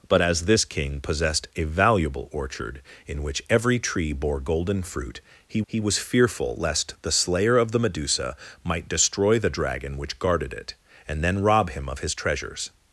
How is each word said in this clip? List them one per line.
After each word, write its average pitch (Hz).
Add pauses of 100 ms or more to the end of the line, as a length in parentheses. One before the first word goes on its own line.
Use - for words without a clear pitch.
But 92
as 85
this 110
king 71
possessed 78
a 85
valuable 80
orchard, 65 (240)
in -
which 73
every 117
tree 80
bore 73
golden 85
fruit, 58 (260)
he -
he 113
was 104
fearful 87
lest 78
the 80
slayer 90
of 117
the 117
Medusa 76 (300)
might 82
destroy 101
the 98
dragon 69
which 71
guarded 82
it, - (320)
and 76
then 92
rob 104
him 69
of 67
his 76
treasures. - (220)